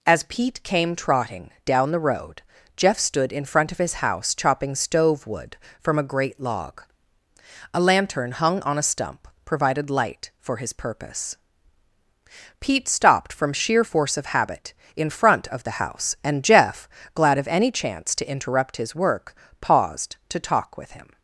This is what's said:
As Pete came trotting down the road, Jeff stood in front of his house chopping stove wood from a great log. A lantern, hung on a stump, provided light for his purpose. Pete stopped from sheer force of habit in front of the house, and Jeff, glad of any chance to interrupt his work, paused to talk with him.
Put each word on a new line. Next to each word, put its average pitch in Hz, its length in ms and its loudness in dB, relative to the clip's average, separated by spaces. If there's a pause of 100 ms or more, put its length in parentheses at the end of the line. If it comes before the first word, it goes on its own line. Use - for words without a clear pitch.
As 165 180 6
Pete - 400 -6
came 170 320 0
trotting 117 560 -2 (120)
down 135 280 2
the 170 80 -2
road, 92 420 -4 (340)
Jeff 185 220 2
stood 131 340 -2
in 143 140 -6
front 156 260 0
of 180 60 -8
his 175 180 -2
house 104 380 -2
chopping 139 400 0
stove 160 540 0
wood 90 300 -10 (220)
from 156 200 0
a 139 100 -4
great 135 300 -4
log. 107 440 -6 (880)
A - 80 -2
lantern, 185 520 2
hung 165 320 0
on 147 160 -2
a 151 40 -2
stump, - 440 -6 (180)
provided 143 460 -2
light 127 480 -4
for - 180 -6
his 117 160 -8
purpose. - 640 -10 (1200)
Pete 269 280 0
stopped - 440 4
from 143 220 -2
sheer 226 300 2
force 156 340 0
of 143 120 -6
habit - 440 -2 (240)
in 156 140 -2
front - 380 4
of 127 160 -8
the - 160 -8
house, - 440 -4
and 139 220 -2
Jeff, 175 420 6 (260)
glad 151 240 4
of 139 100 -4
any 214 220 2
chance 98 460 -6
to - 160 -6
interrupt 131 460 -2
his 117 180 -6
work, 156 400 -2 (240)
paused 95 560 2 (140)
to 170 100 -4
talk - 380 -2
with - 140 -14
him. - 180 -20 (140)